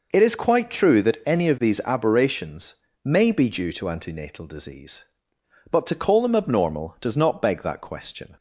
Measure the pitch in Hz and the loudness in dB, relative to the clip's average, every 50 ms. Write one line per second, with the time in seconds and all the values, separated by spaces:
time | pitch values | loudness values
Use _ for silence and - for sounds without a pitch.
0 | _ _ - 190 220 233 - - - - 233 247 233 240 - - 208 175 127 104 | _ _ 4 4 4 4 2 0 0 2 2 2 2 -2 0 2 4 6 6 6
1 | 98 113 110 - - 143 160 170 175 165 143 120 120 113 101 - - - 127 123 | 4 2 0 0 -2 -2 0 2 2 0 2 2 2 0 0 0 -2 -2 -4 0
2 | 113 110 107 120 131 139 - - 90 78 73 85 - - - _ _ _ _ _ | 2 2 4 4 2 2 -2 -6 -8 -12 -12 -10 -12 -12 -12 _ _ _ _ _
3 | _ 135 151 185 220 233 220 - 135 113 107 - - 131 - - 101 90 82 87 | _ 0 2 2 2 2 2 2 0 0 0 -4 -4 -4 -6 -6 -6 -6 -6 -6
4 | - - 82 78 76 78 - - 85 76 80 76 - - 76 71 67 69 - - | -8 -10 -12 -12 -12 -14 -14 -16 -16 -14 -12 -12 -12 -12 -14 -16 -10 -10 -10 -10
5 | - _ _ _ _ _ _ _ _ _ _ _ _ - - 170 170 - 185 - | -10 _ _ _ _ _ _ _ _ _ _ _ _ -2 -2 -2 0 -2 -4 -2
6 | - - 202 226 240 240 233 214 202 - 123 104 87 80 76 76 78 80 - _ | 2 2 4 4 4 2 0 0 0 2 2 2 2 0 -2 -6 -10 -10 -12 _
7 | - 117 113 143 156 160 - - - 104 92 80 - 85 71 - - - 78 76 | -6 -4 0 2 0 0 0 0 -2 -2 -2 -2 -6 -8 -8 -8 -12 -14 -14 -10
8 | - - - - - - - _ | -10 -12 -12 -12 -16 -18 -20 _